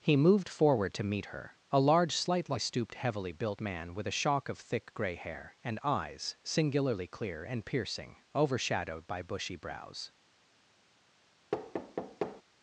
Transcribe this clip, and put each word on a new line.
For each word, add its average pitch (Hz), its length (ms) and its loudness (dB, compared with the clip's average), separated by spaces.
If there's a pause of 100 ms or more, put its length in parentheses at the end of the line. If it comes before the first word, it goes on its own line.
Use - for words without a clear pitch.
He 151 140 8
moved 180 320 8
forward 120 460 4
to - 80 -2
meet 101 240 0
her, - 320 -12 (120)
a 139 80 6
large, 151 360 6
slightly 175 420 -2
stooped, - 380 -2
heavily 104 380 -2
built 104 280 -4
man 87 340 -6
with 101 140 -6
a - 140 -2
shock 143 260 2
of 104 100 -6
thick - 360 -6
gray 92 220 -2
hair, 78 460 -10
and 113 220 -4
eyes, 87 580 -4
singularly 139 640 0
clear 87 380 -6
and 110 220 -6
piercing, 92 500 -4 (180)
overshadowed 110 720 0
by 90 160 -6
bushy 90 360 -6
brows. - 560 -12 (2500)